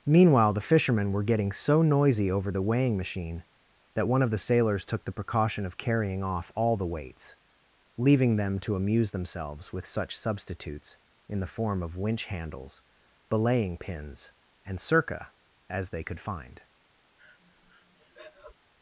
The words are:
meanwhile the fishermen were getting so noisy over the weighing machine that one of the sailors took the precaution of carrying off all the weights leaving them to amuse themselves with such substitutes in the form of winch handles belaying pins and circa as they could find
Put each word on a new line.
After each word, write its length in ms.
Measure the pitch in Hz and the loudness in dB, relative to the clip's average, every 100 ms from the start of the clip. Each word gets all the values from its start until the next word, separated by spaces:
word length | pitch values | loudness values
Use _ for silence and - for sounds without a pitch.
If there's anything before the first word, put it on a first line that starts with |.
meanwhile 480 | - 160 180 131 107 | 6 8 8 8 6
the 80 | 104 | 2
fishermen 500 | - 160 - 110 101 | 4 4 4 2 2
were 120 | 101 | 0
getting 280 | 107 110 98 | 2 2 0
so 300 | - - 151 | -2 2 4
noisy 480 | 160 143 143 110 98 | 6 6 4 4 2
over 200 | 98 98 | 2 0
the 100 | 95 | -2
weighing 360 | 98 117 131 101 | 0 2 2 0
machine 460 | 92 92 82 82 - _ _ _ _ | -2 -6 -6 -8 -12 _ _ _ _
that 140 | - 101 | -2 2
one 160 | 131 | 2
of 80 | 127 | 2
the 60 | 107 | 0
sailors 460 | - 120 113 101 | 2 4 4 0
took 220 | - 110 | -2 -6
the 60 | - | -6
precaution 540 | 101 - 113 110 - | -8 -4 0 0 -2
of 120 | 95 - | -6 -6
carrying 460 | - 113 104 95 | -2 0 -2 -2
off 280 | 95 90 - | -4 -4 -6
all 220 | - 117 110 | -2 0 0
the 100 | 90 | -2
weights 500 | 82 65 - - - _ _ _ _ _ - | -4 -8 -10 -12 -12 _ _ _ _ _ 0
leaving 380 | 131 139 127 107 | 4 6 4 2
them 240 | 101 98 | 0 -2
to 160 | - 95 | -2 -2
amuse 340 | 98 113 110 | 2 2 0
themselves 640 | 95 87 90 76 73 - | -2 -6 -6 -8 -10 -10
with 120 | 92 - | -8 -4
such 300 | - 87 - | -4 -4 -4
substitutes 800 | 113 104 - 85 - 73 - - _ _ - | -4 -4 -8 -10 -8 -10 -12 -14 _ _ -8
in 120 | 104 | -6
the 60 | 90 | -6
form 360 | - 113 95 | -4 -4 -2
of 160 | 85 90 | -4 -4
winch 280 | 104 113 - | -4 -4 -6
handles 560 | 90 80 69 67 - _ _ _ _ _ | -8 -8 -10 -14 -18 _ _ _ _ _
belaying 480 | 110 110 123 98 85 | 0 0 0 -2 -6
pins 560 | - 80 73 67 - _ _ _ | -8 -10 -10 -12 -14 _ _ _
and 160 | 95 95 | -10 -6
circa 520 | - 160 - 78 - _ _ _ _ | 0 0 0 -10 -12 _ _ _ _
as 220 | 95 90 | -6 -6
they 140 | 85 | -8
could 160 | 80 82 | -8 -10
find 420 | - 87 62 - _ _ _ _ _ _ - _ _ _ _ _ _ _ _ - 622 _ - - _ _ | -10 -10 -14 -20 _ _ _ _ _ _ -20 _ _ _ _ _ _ _ _ -20 -20 _ -20 -20 _ _